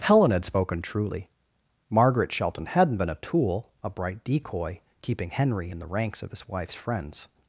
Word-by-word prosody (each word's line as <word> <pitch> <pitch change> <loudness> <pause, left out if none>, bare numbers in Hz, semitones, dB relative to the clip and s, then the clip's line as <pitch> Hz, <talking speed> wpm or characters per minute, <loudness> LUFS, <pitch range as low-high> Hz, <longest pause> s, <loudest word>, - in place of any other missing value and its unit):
Helen 210 -1 +8
had 90 0 +2
spoken 90 -3 +1
truly. 100 -2 -4 0.6
Margaret 115 +2 +5
Shelton 80 +2 -2
hadn't 175 - +4
been 90 -4 0
a 80 - -4
tool, 120 - 0
a 110 - -4
bright 95 +2 -6
decoy, 115 - -3 0.2
keeping 85 -1 -4
Henry 110 -11 0
in 85 -2 -10
the 85 - -11
ranks 105 +4 -2
of - - -10
his - - -10
wife's - - -5
friends. 75 +1 -3
100 Hz, 175 wpm, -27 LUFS, 90-120 Hz, 0.6 s, Helen